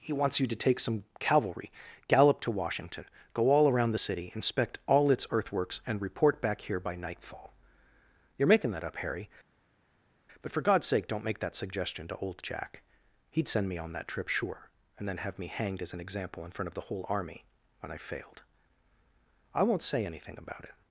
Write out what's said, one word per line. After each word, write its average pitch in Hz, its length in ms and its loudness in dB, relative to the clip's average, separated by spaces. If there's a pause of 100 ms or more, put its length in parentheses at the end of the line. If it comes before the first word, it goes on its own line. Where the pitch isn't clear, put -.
"He - 120 -4
wants 139 260 2
you 131 80 4
to 113 80 -2
take 127 240 2
some 110 260 0 (140)
cavalry, 117 520 2 (360)
gallop 139 340 6
to 120 100 -2
Washington, 85 540 -4 (300)
go 117 160 4
all 147 180 6
around 120 220 4
the 110 80 0
city, 90 360 -2
inspect - 540 -2
all 143 240 8
its - 180 4
earthworks 104 560 -2
and 107 160 -2
report 143 400 2
back 107 200 -2
here 95 180 -2
by 90 160 -4
nightfall." - 580 -12 (840)
"You're 139 100 2
making 196 240 4
that 82 140 -6
up, 80 120 -6
Harry; 85 320 -6 (1120)
but 131 100 -8
for 156 80 0
God's 180 260 4
sake 110 220 2
don't 107 160 -4
make 110 160 -4
that 95 160 -4
suggestion 95 500 -4
to 87 120 -8
Old 95 220 -6
Jack. - 420 -8 (480)
He'd - 180 0
send 98 200 2
me 90 100 -4
on 82 160 -8
that 82 120 -8
trip - 220 -6
sure, - 420 -4 (260)
and 104 120 -6
then 92 100 -4
have 98 220 -8
me 87 80 -6
hanged 95 340 -4
as 90 100 -6
an 90 60 -8
example 90 460 -8
in 87 80 -12
front 92 160 -6
of 85 60 -12
the - 80 -8
whole 95 260 -6
army, 98 380 -4 (340)
when - 100 -10
I 80 60 -8
failed." - 480 -12 (1080)
"I 147 100 2
won't 214 180 0
say 117 240 -2
anything 82 320 -10
about - 240 -14
it." - 140 -20 (140)